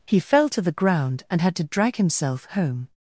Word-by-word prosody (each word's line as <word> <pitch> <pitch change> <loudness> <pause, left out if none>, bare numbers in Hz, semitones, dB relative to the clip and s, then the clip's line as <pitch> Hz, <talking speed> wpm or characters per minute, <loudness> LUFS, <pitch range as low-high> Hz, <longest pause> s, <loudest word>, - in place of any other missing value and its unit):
He 200 - +3
fell 290 +9 +4
to 235 - -2
the 175 -3 -1
ground 150 -8 0
and 175 -3 0
had 180 0 +1
to 175 - -1
drag 205 +10 -1
himself 150 - -1
home. 135 -10 -3
180 Hz, 215 wpm, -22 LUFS, 145-200 Hz, -, fell